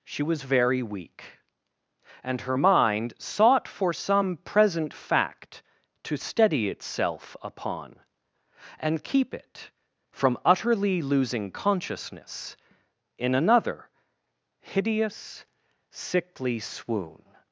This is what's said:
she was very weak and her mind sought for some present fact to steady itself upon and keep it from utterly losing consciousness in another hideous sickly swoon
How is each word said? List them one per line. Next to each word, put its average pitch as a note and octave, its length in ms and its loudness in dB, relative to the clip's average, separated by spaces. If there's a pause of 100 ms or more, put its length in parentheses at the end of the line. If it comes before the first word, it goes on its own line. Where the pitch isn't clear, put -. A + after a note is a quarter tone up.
she - 200 -6
was D3+ 200 -2
very B2+ 400 4
weak - 560 -10 (840)
and B2+ 180 -4
her C3 160 -2
mind B2 640 4
sought A#3+ 480 2
for F3 260 -2
some G3 440 0
present E3+ 560 2
fact - 720 -4 (400)
to D3 140 -4
steady D3+ 520 2
itself - 720 -4
upon E2+ 600 -8 (760)
and D#3 240 -2
keep C4+ 300 0
it - 380 -16 (400)
from B2 320 0
utterly G3 580 2
losing B2 500 0
consciousness - 1040 -6 (600)
in B2+ 160 0
another C#3 560 2 (680)
hideous G#3+ 880 -4 (440)
sickly B2+ 720 -4
swoon F#2+ 640 -6 (280)